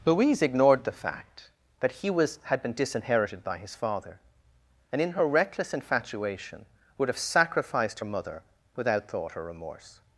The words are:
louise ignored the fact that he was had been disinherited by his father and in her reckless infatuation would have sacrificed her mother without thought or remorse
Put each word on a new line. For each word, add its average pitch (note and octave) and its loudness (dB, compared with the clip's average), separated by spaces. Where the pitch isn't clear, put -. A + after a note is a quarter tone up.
louise G#3+ 4
ignored C3+ 6
the - -2
fact - -10
that B2+ 0
he - -6
was E3+ 2
had C3 0
been A#2+ -4
disinherited A2 0
by F2 -8
his G2+ -16
father G2 -6
and C3+ -2
in F3 0
her E3+ 2
reckless E3+ 0
infatuation A2 -4
would C3+ 2
have B2 -2
sacrificed C#3+ 0
her - -8
mother F2 -8
without A2+ 0
thought E2 -6
or E2 -8
remorse E2 -14